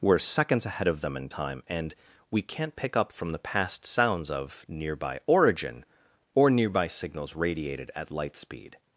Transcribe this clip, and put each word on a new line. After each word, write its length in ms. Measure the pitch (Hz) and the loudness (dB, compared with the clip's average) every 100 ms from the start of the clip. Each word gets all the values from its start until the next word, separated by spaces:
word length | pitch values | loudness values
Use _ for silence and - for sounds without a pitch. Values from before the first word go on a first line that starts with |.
We're 140 | 101 85 | 6 6
seconds 480 | - - 147 123 | 4 0 2 2
ahead 220 | 107 - 90 | 0 0 0
of 140 | 76 | 0
them 140 | 76 | -4
in 140 | 67 67 | -6 -8
time 380 | - 71 65 - | -6 -6 -6 -6
and 280 | 85 80 - _ _ _ | -6 -6 -8 _ _ _
we 100 | 110 | -2
can't 360 | - - 156 - | -2 -6 -6 -4
pick 200 | 131 117 | -2 0
up 160 | 104 | 0
from 180 | - 85 | -4 -6
the 80 | 80 | -6
past 460 | - 101 90 - | -2 -2 0 -4
sounds 460 | - - 120 90 76 | -2 2 2 0 -2
of 340 | 69 67 - - | -6 -6 -12 -12
nearby 500 | 80 78 71 67 65 - | -6 -6 -4 -6 -4 4
origin 580 | 180 143 87 69 60 - _ _ _ _ - | 6 6 4 -6 -10 -20 _ _ _ _ 4
or 140 | 139 | 6
nearby 360 | 123 110 95 85 | 6 4 2 0
signals 480 | - 85 78 71 | -4 -8 -8 -8
radiated 560 | 78 85 80 71 67 64 76 | -2 0 0 -4 -6 -8 -10
at 160 | 78 | -6
light 240 | 76 73 - | -6 -4 -6
speed. 420 | - 60 - - _ | -10 -14 -16 -20 _